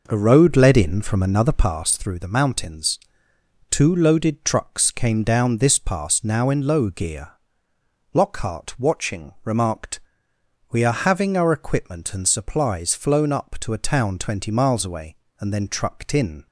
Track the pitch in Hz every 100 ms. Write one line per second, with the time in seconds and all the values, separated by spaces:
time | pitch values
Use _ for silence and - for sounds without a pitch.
0 | - 110 107 139 170 135 131 123 80 101
1 | - 98 95 101 120 - 95 80 82 -
2 | - 87 90 113 143 - 90 80 - -
3 | - _ _ _ _ _ _ - 147 180
4 | 160 160 160 143 - 120 - - - -
5 | 120 110 107 117 123 113 139 - - 85
6 | 76 - 107 110 127 143 139 156 107 -
7 | 87 73 71 _ _ _ _ _ _ _
8 | _ - 196 - 98 80 - - 135 -
9 | - 92 71 - 120 110 117 - - -
10 | - _ _ _ _ _ _ 117 117 117
11 | 185 185 196 185 170 151 - - - 85
12 | - 98 92 - - 156 135 87 85 -
13 | - 147 151 139 - - - 110 - 147
14 | 107 92 - 101 107 110 135 117 98 82
15 | 78 - _ _ 101 104 101 - 98 -
16 | - 147 101 73 -